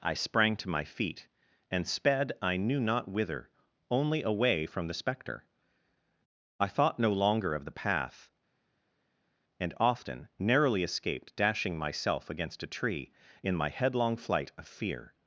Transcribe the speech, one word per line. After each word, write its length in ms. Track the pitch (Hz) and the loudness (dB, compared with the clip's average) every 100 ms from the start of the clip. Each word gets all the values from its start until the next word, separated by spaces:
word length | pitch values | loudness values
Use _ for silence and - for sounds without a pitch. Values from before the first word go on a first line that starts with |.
I 140 | 85 | -2
sprang 420 | 80 - 113 110 107 | -2 0 4 4 2
to 120 | 90 | -2
my 140 | 78 | -2
feet, 440 | 76 - 95 - - _ _ _ _ | -4 -4 -4 -4 -18 _ _ _ _
and 180 | 92 87 | -2 -2
sped 440 | - 143 135 135 - | 0 2 2 -2 -2
I 140 | 92 92 | -2 0
knew 240 | 104 143 | 0 0
not 280 | 110 117 - | 0 0 -2
whither, 420 | 98 95 71 - _ _ _ _ | -4 -2 -4 -8 _ _ _ _
only 320 | 127 151 156 | 0 2 0
away 440 | 110 104 123 87 | 0 2 2 2
from 240 | 78 - 82 | 0 -4 -4
the 60 | |
spectre. 520 | 82 - 131 - 57 _ _ _ _ _ _ _ _ _ _ _ _ | -4 -4 -4 -10 -12 _ _ _ _ _ _ _ _ _ _ _ _
I 80 | 98 | -2
thought 320 | - 151 - | 4 2 4
no 120 | 113 | 2
longer 420 | 98 101 110 92 | 4 4 4 0
of 100 | 76 | -2
the 80 | 71 | -4
path, 580 | - 107 87 64 - - _ _ _ _ _ _ _ _ _ _ _ _ _ | -6 0 0 -2 -10 -20 _ _ _ _ _ _ _ _ _ _ _ _ _
and 140 | 87 - | -6 2
often 500 | 120 120 - 62 76 _ | 2 2 -6 -10 -12 _
narrowly 460 | 101 131 147 101 | 2 4 4 2
escaped 540 | 87 - 90 69 - - | 0 -2 -4 -4 -8 0
dashing 420 | 104 107 101 80 | 0 2 -4 -2
myself 520 | 76 - 110 73 - | -4 -2 -2 -2 -4
against 340 | 82 80 - | -6 -6 -6
a 40 | - | -10
tree, 440 | - 120 80 65 _ - - | -6 -4 -4 -10 _ -20 -6
in 140 | 98 90 | -2 0
my 140 | 76 | -2
headlong 460 | - 131 123 117 113 | 0 -2 2 0 -2
flight 360 | - 85 69 - | 0 -2 -2 -12
of 100 | - | -20
fear. 460 | - 104 64 57 _ | -6 -6 -6 -10 _